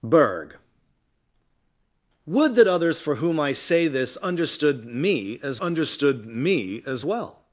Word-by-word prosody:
Berg. -, -, +2 dB, 1.7 s
Would 300 Hz, -2 st, +2 dB
that 230 Hz, -3 st, +8 dB
others 170 Hz, -3 st, +1 dB
for 150 Hz, -1 st, -3 dB
whom 165 Hz, +2 st, -2 dB
I 145 Hz, -2 st, 0 dB
say 170 Hz, +4 st, +4 dB
this 130 Hz, -4 st, -1 dB
understood 150 Hz, -, 0 dB
me 120 Hz, -, -3 dB
as 135 Hz, -3 st, -6 dB
understood 145 Hz, -7 st, -1 dB
me 115 Hz, -, -3 dB
as 130 Hz, -4 st, -6 dB
well! -, -, -6 dB
150 Hz, 130 wpm, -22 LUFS, 130-170 Hz, 1.7 s, that